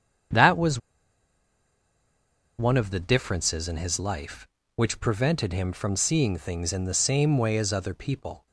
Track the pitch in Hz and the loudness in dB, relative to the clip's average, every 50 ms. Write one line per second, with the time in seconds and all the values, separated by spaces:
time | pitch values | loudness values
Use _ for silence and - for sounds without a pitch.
0 | _ _ _ _ _ _ - 110 127 175 180 165 170 160 143 117 _ _ _ _ | _ _ _ _ _ _ 4 6 6 6 6 4 0 0 0 -2 _ _ _ _
1 | _ _ _ _ _ _ _ _ _ _ _ _ _ _ _ _ _ _ _ _ | _ _ _ _ _ _ _ _ _ _ _ _ _ _ _ _ _ _ _ _
2 | _ _ _ _ _ _ _ _ _ _ _ - 113 120 127 131 110 95 95 90 | _ _ _ _ _ _ _ _ _ _ _ -2 0 2 2 2 2 0 -4 -6
3 | 85 - 123 127 - - 101 87 - - - 80 80 87 82 80 90 90 - - | 2 2 2 2 2 -2 -4 -2 -2 -2 -4 -2 -4 -4 -4 -4 -4 -4 -4 -2
4 | 87 101 98 76 71 - - - - _ _ _ _ _ _ - 117 110 - - | -2 -4 -4 -6 -8 -12 -14 -18 -20 _ _ _ _ _ _ 0 0 0 0 -2
5 | - 120 107 98 131 147 175 151 - 92 87 90 92 92 90 - - 101 98 92 | -2 -2 0 2 2 0 2 0 -2 -4 -2 -2 -2 -4 -4 -4 -4 -2 -2 0
6 | - - 160 160 139 107 92 85 - 95 87 85 87 82 95 92 92 92 90 - | 0 0 2 2 2 0 0 -4 -4 -6 -6 -4 -4 -4 -4 -4 -4 -2 -2 0
7 | - - 135 143 147 156 151 131 113 110 110 110 110 98 104 95 90 98 90 - | 0 0 2 2 2 4 4 2 2 2 0 0 0 0 -2 -2 -2 -4 -8 -6
8 | - - 135 - - 82 82 - _ _ | -6 -6 -6 -6 -6 -14 -14 -14 _ _